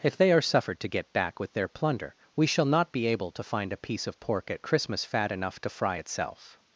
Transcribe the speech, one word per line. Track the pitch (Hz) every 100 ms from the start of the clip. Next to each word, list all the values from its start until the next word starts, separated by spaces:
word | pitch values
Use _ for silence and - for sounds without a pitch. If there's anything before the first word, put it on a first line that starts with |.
If | 147 -
they | 185
are | 165
suffered | - 131 - 92
to | 101
get | 98 -
back | 101 87 -
with | 95
their | 110 95
plunder, | - 156 127 73 _ _
we | - 156
shall | - 143
not | 156 170
be | 127 117
able | 113 90
to | -
find | - 110 98
a | 95
piece | - 107 -
of | -
pork | - 101 -
at | 95
Christmas | - 151 - 104
fat | - 117 104
enough | 98 95 -
to | -
fry | - 104
itself." | 87 - - 87 - - - _